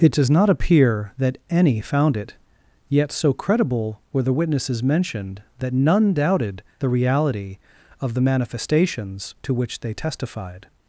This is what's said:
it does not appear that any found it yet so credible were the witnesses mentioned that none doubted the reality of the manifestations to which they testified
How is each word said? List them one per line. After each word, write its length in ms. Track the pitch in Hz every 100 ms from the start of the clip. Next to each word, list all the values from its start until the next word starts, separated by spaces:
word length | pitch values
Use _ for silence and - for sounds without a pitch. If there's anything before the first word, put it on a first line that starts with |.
it 120 | 160
does 180 | - 131
not 180 | 156 208
appear 640 | 165 - 165 127 107 104 -
that 180 | 131 123 _
any 280 | 170 170 110
found 380 | - 143 151 113
it 160 | 104 - _ _ _ _ _
yet 220 | 143 143
so 220 | - 147
credible 680 | 131 - 226 160 120 110 107 _
were 120 | 135
the 100 | 123
witnesses 480 | 131 165 143 - 117
mentioned 640 | 127 160 180 117 98 98 - -
that 160 | 127
none 400 | 127 143 196 214
doubted 500 | 151 151 185 107 95 _ _
the 120 | 135
reality 680 | 123 123 139 151 104 98 95 _ _ _ -
of 140 | 131
the 80 | 117
manifestations 1120 | 131 131 123 120 - 151 180 - 98 98 - -
to 100 | -
which 260 | 123 123 -
they 140 | 117
testified 720 | 107 156 - 123 - 92 90 - _